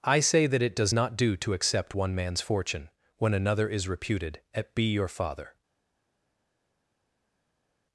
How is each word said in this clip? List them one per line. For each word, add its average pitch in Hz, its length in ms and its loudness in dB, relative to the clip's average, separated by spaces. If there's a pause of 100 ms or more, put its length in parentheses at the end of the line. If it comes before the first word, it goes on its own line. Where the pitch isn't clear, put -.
"I 139 160 4
say 156 280 4
that 131 160 2
it 120 120 0
does 107 180 2
not 113 260 0
do 110 200 2
to - 160 -2
accept 95 440 -2
one 95 200 0
man's 90 260 -2
fortune 87 500 -4 (260)
when 110 180 2
another 104 340 2
is 98 200 -4
reputed 85 520 -4 (140)
at - 200 -6
be 113 180 0
your 101 160 -2
father." 76 480 -8 (2500)